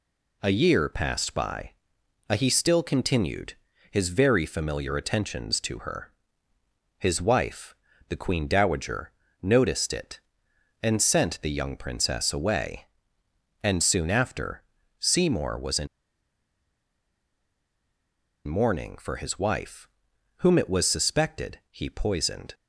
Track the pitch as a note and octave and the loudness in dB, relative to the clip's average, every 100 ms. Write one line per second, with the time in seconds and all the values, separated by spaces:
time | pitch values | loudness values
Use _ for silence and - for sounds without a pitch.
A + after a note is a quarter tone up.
0 | _ _ _ _ G2+ G2 F3 A#2+ C#2+ - | _ _ _ _ 0 4 4 4 2 -2
1 | C#2+ A#1+ - - G#1+ G#1 - _ _ _ | -2 -2 -4 -4 -4 -6 -12 _ _ _
2 | _ _ - G#2+ C3 - - E3+ E3 C3+ | _ _ -4 0 2 2 4 2 2 0
3 | - B2+ D#2+ G1+ - - _ _ _ G#2 | 2 2 0 -4 -10 -16 _ _ _ -2
4 | F2+ F2+ C#3 G#2+ D#2 E2+ D2+ C#2+ C2+ C#2+ | 0 4 4 4 0 -4 -2 -4 -2 -4
5 | - A2 - C#2 A1+ - - B1+ - - | -2 -2 -2 -6 -2 -2 -2 -8 -8 -12
6 | - _ _ _ _ _ _ _ _ _ | -14 _ _ _ _ _ _ _ _ _
7 | G2 E2+ F2 B2 B1+ - - _ _ _ | 0 2 2 2 2 -6 -18 _ _ _
8 | _ - - F2 C#2+ F#2+ G2+ D2 - G#1+ | _ -6 -2 -2 2 4 4 2 -4 -8
9 | - _ _ _ F#2 B2 A2 C#2+ - A#1 | -10 _ _ _ 2 4 4 0 -4 -6
10 | - - _ _ _ _ _ _ A2+ A2 | -10 -20 _ _ _ _ _ _ 0 2
11 | - F3 G2+ - D#2 C#2+ C#2 C2 C2+ A#1+ | 4 4 2 -2 -4 -4 -4 -6 -8 -4
12 | - A#1+ - D2 F2+ F2+ G1+ - _ _ | -4 -2 -2 -2 -2 -2 -4 -10 _ _
13 | _ _ _ _ _ _ G#2 F#2 - F#2 | _ _ _ _ _ _ 0 2 2 2
14 | D#2+ A2+ B2+ - G1+ - _ _ _ _ | 2 0 0 -4 -8 -10 _ _ _ _
15 | - F3 F3 F#2+ C2+ A1+ C2+ - C#2+ _ | 0 2 2 0 -2 -4 -4 -4 -4 _
16 | _ _ _ _ _ _ _ _ _ _ | _ _ _ _ _ _ _ _ _ _
17 | _ _ _ _ _ _ _ _ _ _ | _ _ _ _ _ _ _ _ _ _
18 | _ _ _ _ - E2+ A#2+ E2 G#1 G1+ | _ _ _ _ -6 0 0 0 -6 -12
19 | - C2+ - - G#2 D2 - - - _ | -10 -8 -8 -2 -2 -2 -6 -18 -20 _
20 | _ _ _ _ F3+ E3+ - F#2 E2 E2+ | _ _ _ _ 4 6 4 2 2 0
21 | - - D#3 - - - _ - C2+ - | 0 0 -2 -4 -10 -10 _ -8 -8 -2
22 | G#2+ F2+ - G1+ G1+ - | -2 0 -2 -4 -16 -18